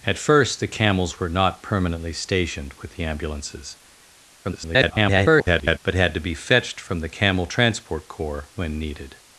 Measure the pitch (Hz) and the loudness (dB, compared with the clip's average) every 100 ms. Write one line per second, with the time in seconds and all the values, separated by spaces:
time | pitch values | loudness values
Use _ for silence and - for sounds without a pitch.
0 | - 95 - 147 123 - 110 - 110 95 | -2 -2 4 4 4 -2 -6 2 2 4
1 | 87 - 90 90 92 - - 101 90 85 | 0 -2 -2 2 0 0 -4 0 0 -2
2 | 85 82 - 95 85 - 71 - - - | -6 -8 -2 0 0 -4 -10 -12 -14 -6
3 | 80 76 78 76 - 71 69 - - - | -6 -4 -6 -8 -10 -14 -16 -18 -20 -20
4 | - _ _ _ 98 - 80 98 117 107 | -20 _ _ _ -8 -8 -2 2 2 2
5 | 104 95 98 156 90 82 - 80 - 92 | 4 4 6 4 4 2 2 0 0 2
6 | 90 85 80 80 - 123 - - - 87 | 2 0 -6 -8 2 2 2 -12 -8 -6
7 | 82 - 101 92 85 - 117 104 - 78 | -6 0 2 2 -2 2 0 0 -8 -10
8 | - - 78 73 73 - 82 76 78 71 | -10 -8 -6 -6 -10 -6 -6 -4 -6 -8
9 | 67 - _ | -14 -20 _